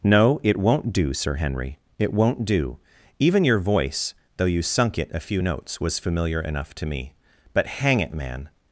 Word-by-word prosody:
"No, 110 +7 +6
it 105 -1 +3
won't 115 +5 +2
do, 80 -9 +1
Sir 75 +2 -2
Henry 70 -2 -4 0.2
it 105 -1 0
won't 115 +2 +2
do! 80 - 0 0.4
Even 180 +7 +5
your 120 -5 +5
voice, 95 -7 0 0.2
though 90 - +2
you 85 -1 +1
sunk 115 +5 +1
it - - -4
a 85 - -3
few 90 +4 -3
notes, 90 -8 -4
was - - 0
familiar 85 -1 -1
enough 80 +1 -6
to 80 - -6
me. 70 -3 -6 0.4
But - - +3
hang 130 -5 +2
it, - - -4
man! 70 -1 -8
85 Hz, 195 wpm, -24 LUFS, 75-110 Hz, 0.4 s, No